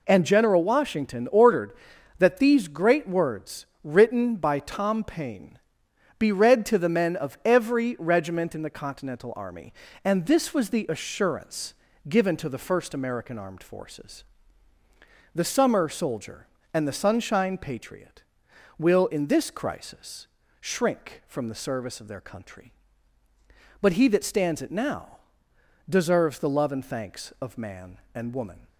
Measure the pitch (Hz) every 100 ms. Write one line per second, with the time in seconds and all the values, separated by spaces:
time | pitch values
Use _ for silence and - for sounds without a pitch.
0 | - 190 147 202 226 180 175 262 285 160
1 | 135 123 120 202 240 160 104 - - -
2 | _ - 180 180 277 285 170 143 208 294
3 | 190 180 147 101 - - - _ 151 165
4 | 226 240 240 220 151 147 - - 208 220
5 | 208 165 135 98 73 - _ _ _ _
6 | _ _ 220 190 220 247 202 202 170 170
7 | 170 175 135 - 226 247 220 240 233 -
8 | 165 175 160 170 170 156 156 - 143 135
9 | 135 123 123 104 98 87 110 - - -
10 | 190 196 160 320 - 311 214 226 190 156
11 | - - 190 123 - - - _ _ _
12 | 143 202 196 156 156 127 - 180 - 143
13 | 131 123 - 117 95 92 - 101 - -
14 | - - - _ _ _ _ _ _ _
15 | _ _ _ 160 170 - 262 214 151 -
16 | 156 110 - - _ _ _ 160 147 -
17 | 202 233 - 202 190 190 - 117 - 101
18 | - _ _ _ _ - - - 160 185
19 | 185 151 143 320 - - 107 - - -
20 | - - - _ _ _ - - 233 123
21 | - - _ - 117 104 - 131 123 -
22 | 104 98 - 95 - - - _ _ _
23 | _ _ _ _ _ _ _ _ 202 170
24 | 262 196 - 214 180 156 135 180 277 -
25 | - - _ _ _ _ _ _ - 190
26 | 165 175 160 - 151 139 147 135 127 120
27 | 101 - - - 127 - 107 92 92 92
28 | _ 120 117 127 104 85 -